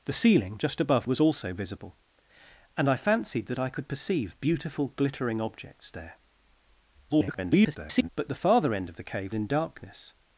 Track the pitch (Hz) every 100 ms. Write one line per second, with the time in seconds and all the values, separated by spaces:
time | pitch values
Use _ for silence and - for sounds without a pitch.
0 | - 135 233 185 92 104 147 - 151 127
1 | 120 123 156 147 92 92 95 98 92 -
2 | _ _ _ _ - - _ - 139 127
3 | - 226 - 120 98 127 127 - 139 135
4 | - 180 98 - 151 165 160 - 139 -
5 | 139 139 123 113 110 - 139 - - 85
6 | 82 - _ _ _ _ _ _ _ _
7 | _ 151 - - 92 180 214 - - -
8 | 247 - - - 175 233 147 101 87 82
9 | - 107 95 110 104 143 160 - 98 -
10 | - _ _